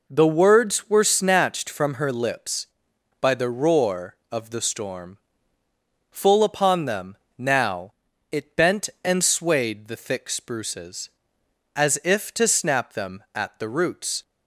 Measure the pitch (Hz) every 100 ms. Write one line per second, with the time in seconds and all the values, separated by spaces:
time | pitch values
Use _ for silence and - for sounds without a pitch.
0 | _ 139 160 156 196 214 220 - - 214
1 | 208 - 190 185 135 - - - 147 123
2 | 143 120 113 87 - - - _ _ _
3 | _ _ 131 123 123 120 156 160 110 90
4 | 90 _ _ 117 110 117 - - 101 92
5 | 87 95 _ _ _ _ _ _ _ _
6 | _ - 196 202 208 - 190 180 139 101
7 | 92 95 _ - 131 135 113 90 95 _
8 | _ _ _ 151 - - 165 208 - _
9 | 180 185 - - 165 147 117 104 107 113
10 | - 131 - - - 117 104 - 87 92
11 | - _ _ _ _ _ _ - 147 143
12 | 170 208 - - 226 - 165 131 - -
13 | 95 95 _ 107 98 _ 110 135 170 -
14 | - - _ _